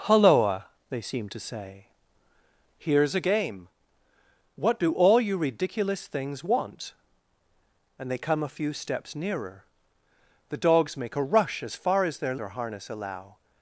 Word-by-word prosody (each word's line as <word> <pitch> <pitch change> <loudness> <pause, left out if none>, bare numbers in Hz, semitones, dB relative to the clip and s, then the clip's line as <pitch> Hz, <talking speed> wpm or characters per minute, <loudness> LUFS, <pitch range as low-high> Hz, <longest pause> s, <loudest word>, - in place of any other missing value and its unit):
'Hulloa,' 190 - +6 0.2
they 125 - -4
seem 110 0 -6
to 115 - -10
say, 100 -2 -10 0.9
'here's 145 -2 +3
a 190 - +1
game 180 - -1 0.9
what 230 +5 +1
do 165 -2 +2
all 200 +7 +7
you 200 -4 -1
ridiculous 185 - -2
things 140 0 -6
want?' 230 +8 -2 1.1
And 130 - -8
they 130 - -2
come 155 +3 -1
a 150 - -3
few 150 +2 -4
steps - - -6
nearer. 150 - -6 0.8
The - - -6
dogs 165 -3 +4
make 120 -4 -7
a 145 - 0
rush 215 +10 +2
as - - -7
far 190 +1 +2
as 165 -5 -2
their 130 - -3
or 105 -3 -8
harness 110 -4 -8
allow. 100 -2 -9
145 Hz, 150 wpm, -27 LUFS, 110-185 Hz, 1.1 s, all